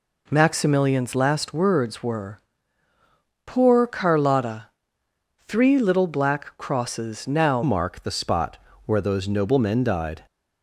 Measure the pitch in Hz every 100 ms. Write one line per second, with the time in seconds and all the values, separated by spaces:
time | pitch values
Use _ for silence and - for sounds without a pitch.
0 | _ _ _ 147 160 - 156 143 139 135
1 | 123 127 131 151 - 147 196 170 120 -
2 | 120 113 98 110 _ _ _ _ _ _
3 | _ _ _ _ - 254 254 240 240 -
4 | 180 156 143 135 120 110 - _ _ _
5 | _ _ _ _ - 214 254 277 202 185
6 | 185 143 139 147 - - - 135 120 -
7 | 113 110 - 147 160 127 135 95 90 -
8 | - - - 90 78 - - - - 107
9 | 98 98 98 104 101 135 104 117 120 90
10 | 80 78 - _ _ _